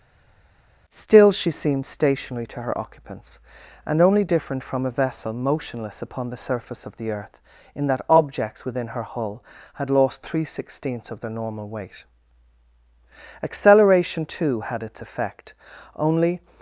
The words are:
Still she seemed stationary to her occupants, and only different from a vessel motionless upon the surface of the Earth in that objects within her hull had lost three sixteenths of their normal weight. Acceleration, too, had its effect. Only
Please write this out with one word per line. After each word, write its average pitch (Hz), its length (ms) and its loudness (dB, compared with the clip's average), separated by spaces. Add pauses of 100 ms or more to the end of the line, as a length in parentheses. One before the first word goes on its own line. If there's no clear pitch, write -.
(880)
Still 208 440 6
she - 180 0
seemed 139 340 -2
stationary 131 600 -2
to - 140 -10
her 120 160 -4
occupants, - 640 -14 (460)
and 160 160 0
only 202 220 4
different 151 400 -2
from 131 220 -4
a 123 60 -2
vessel 127 420 -2
motionless 123 680 -4
upon 123 280 -8
the 120 80 -8
surface - 480 -4
of 104 100 -12
the 110 160 -6
Earth 101 300 -10 (340)
in 143 120 -2
that 131 200 0
objects 143 560 2
within 120 240 -4
her 117 160 -6
hull 110 400 -8 (320)
had 135 140 -6
lost 135 320 4
three 160 240 -4
sixteenths - 680 -6
of 110 80 -10
their 113 100 -8
normal 110 380 -6
weight. 104 380 -10 (1400)
Acceleration, 196 840 6
too, 123 440 -2
had 113 140 -6
its - 180 -12
effect. - 520 -8 (420)
Only 165 440 0 (220)